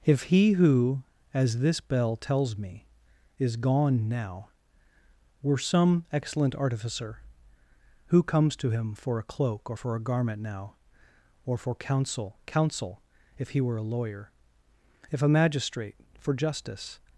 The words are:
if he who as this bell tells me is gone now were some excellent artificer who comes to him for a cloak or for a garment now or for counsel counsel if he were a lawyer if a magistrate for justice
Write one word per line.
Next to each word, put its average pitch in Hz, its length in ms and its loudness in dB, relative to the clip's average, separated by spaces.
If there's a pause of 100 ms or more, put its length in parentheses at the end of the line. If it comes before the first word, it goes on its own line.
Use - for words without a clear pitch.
if 143 200 4
he 202 300 6
who 135 500 4 (280)
as 123 280 0
this 156 200 0
bell 120 360 -2
tells 135 420 -2
me 101 300 -12 (500)
is 120 180 -2
gone 127 540 2
now 107 400 -8 (920)
were 139 160 0
some 175 520 4
excellent 147 440 -2
artificer 117 640 -6 (920)
who 175 160 6
comes 151 340 2
to 127 140 -2
him 110 240 -4
for 117 240 -4
a 107 40 -8
cloak 117 460 -4
or 110 80 -6
for 117 200 -6
a 113 80 -6
garment 120 380 -2
now 101 320 -10 (720)
or 127 120 -2
for 123 160 -6
counsel 131 720 -4
counsel 151 560 -4 (380)
if 135 120 -6
he 139 100 0
were 120 160 -2
a 110 120 -6
lawyer 110 420 -6 (800)
if 139 120 -2
a 147 60 4
magistrate 147 640 0 (220)
for - 160 -2
justice 135 640 -6 (200)